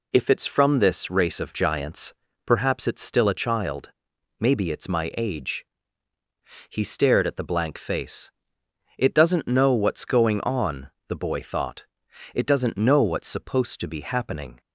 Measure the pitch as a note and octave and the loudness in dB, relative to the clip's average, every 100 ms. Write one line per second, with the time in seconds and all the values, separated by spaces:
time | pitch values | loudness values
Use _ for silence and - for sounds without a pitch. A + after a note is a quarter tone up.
0 | _ B2 - - - - C#3+ C#3 G2 - | _ 0 2 0 0 2 2 4 4 2
1 | - F#2 F2 - D#2 - F2 D#2 C#2+ - | -2 0 0 -2 -6 -2 -2 0 -6 -6
2 | - _ _ _ - A2+ C3+ B2+ - - | -8 _ _ _ 0 2 2 0 -2 -2
3 | - B2+ G#2 F#2+ A#2+ A2+ F2 C#2+ - _ | 0 2 2 0 -2 -2 -2 -6 -10 _
4 | _ _ _ _ A2+ B2 F2 D2+ - E2+ | _ _ _ _ 0 2 0 -4 -2 -2
5 | D#2+ - G#2+ D#2+ C2 - _ _ _ _ | -2 -2 -4 -4 -6 -10 _ _ _ _
6 | _ _ _ _ _ - - - G#2 - | _ _ _ _ _ -20 -10 -6 -4 2
7 | C#3 A2 E2+ - D#2+ E2+ D#2+ - - F2 | 4 4 2 -4 -2 -2 -2 -8 -6 -6
8 | C2 - - _ _ _ _ _ _ - | -4 -8 -8 _ _ _ _ _ _ -2
9 | C3 - E3 F3 - B2 C3+ A#2+ G2+ - | 2 4 4 2 0 2 2 2 0 -2
10 | - B2 A2+ G#2 - C3 F#2 C#2 C#2 _ | 0 2 4 2 -2 -2 -2 -4 -12 _
11 | _ D#2+ E2+ D2 - D#2+ C2 - _ _ | _ -6 -4 -4 -4 -4 -4 -8 _ _
12 | _ - - - A#2+ C#3 B2 - A2+ C#3+ | _ -20 -8 -4 0 0 0 0 2 4
13 | G#2 E2 - - - C3 A#2+ - E2 D2+ | 4 0 -2 -4 -2 -2 -2 -4 -6 -6
14 | C#2+ B2 - D#2 C2+ B1+ _ | -4 -6 -4 -8 -8 -14 _